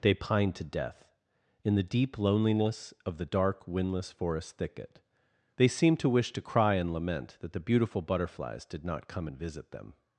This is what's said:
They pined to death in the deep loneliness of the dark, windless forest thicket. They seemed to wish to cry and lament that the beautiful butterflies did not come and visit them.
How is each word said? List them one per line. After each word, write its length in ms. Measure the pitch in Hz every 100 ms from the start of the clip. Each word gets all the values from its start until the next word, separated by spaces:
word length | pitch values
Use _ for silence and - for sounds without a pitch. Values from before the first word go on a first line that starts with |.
They 120 | 104
pined 420 | 95 - 107 101
to 80 | -
death 500 | 76 80 64 - _ _ _ _ _ _
in 120 | 104
the 80 | 104
deep 340 | 92 120 131 -
loneliness 760 | 101 104 110 107 107 110 - -
of 120 | - 80
the 80 |
dark, 440 | 85 98 95 95 -
windless 440 | 90 92 92 90
forest 440 | - 87 80 - -
thicket. 440 | 85 - - - _ _ _ _ _ -
They 100 | 127
seemed 320 | - 165 160
to 80 | 139
wish 240 | 123 113
to 80 | -
cry 340 | - 120 107
and 180 | 98 87
lament 460 | 82 87 78 60 -
that 120 | 87
the 60 | 98
beautiful 440 | 85 117 113 101
butterflies 640 | 80 92 87 - 64 55
did 200 | - 82
not 220 | 85 78 -
come 200 | 95
and 120 | 78 67
visit 340 | 82 76 -
them. 240 | 53 52 - _